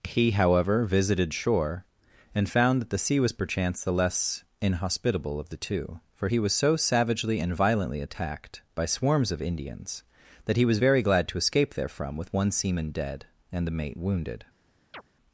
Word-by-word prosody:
He, 120 -1 +2
however, 100 +3 +3
visited 95 -3 +2
shore, 80 +4 -1 0.5
and 100 -2 0
found 125 +2 +4
that 115 - -9
the 100 - -1
sea 140 +9 +2
was 120 -3 +2
perchance 90 -2 -2
the 95 - -1
less 90 0 +1 0.2
inhospitable 90 -6 -1
of 75 - -10
the - - -10
two, 85 - -6
for 100 - -4
he 120 +3 +1
was 100 -3 +1
so 145 +10 +4
savagely 115 -5 +2
and 90 +1 -2
violently 95 -4 +1
attacked 70 - -9
by 80 - -2
swarms 130 - +2
of 85 - -5
Indians 80 -5 -7 0.4
that 110 +1 0
he 125 - +5
was 115 -3 +2
very 130 +1 +5
glad 90 -7 +3
to - - -5
escape 145 - +2
therefrom 75 0 -6
with 80 - -9
one 100 +1 +2
seaman 90 -5 0
dead 70 -2 -7 0.3
and 85 -2 -3
the 80 0 -4
mate 75 0 -6
wounded. 90 -2 -4
95 Hz, 175 wpm, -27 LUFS, 85-115 Hz, 0.5 s, he